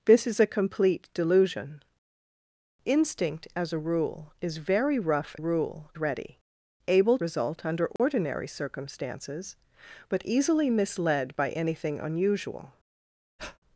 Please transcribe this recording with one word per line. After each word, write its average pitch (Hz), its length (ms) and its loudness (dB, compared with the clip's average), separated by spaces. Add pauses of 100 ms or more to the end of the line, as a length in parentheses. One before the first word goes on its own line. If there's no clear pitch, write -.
This 226 200 8
is 226 140 -2
a 214 80 6
complete 190 640 0
delusion. 175 720 2 (1000)
Instinct, 214 680 0
as 175 160 -2
a 165 60 -2
rule, 160 640 -2
is 160 160 -4
very 220 400 0
rough 156 380 -2
rule 156 640 -2
ready, 151 400 -6 (500)
able 196 340 4
result 160 420 -4
under 165 220 0
ordinary 190 640 -2
circumstances, 139 1080 -10 (540)
but - 160 -2
easily 285 440 2
misled 165 680 0
by 139 160 -2
anything 160 480 -4
unusual. 170 760 -4 (1000)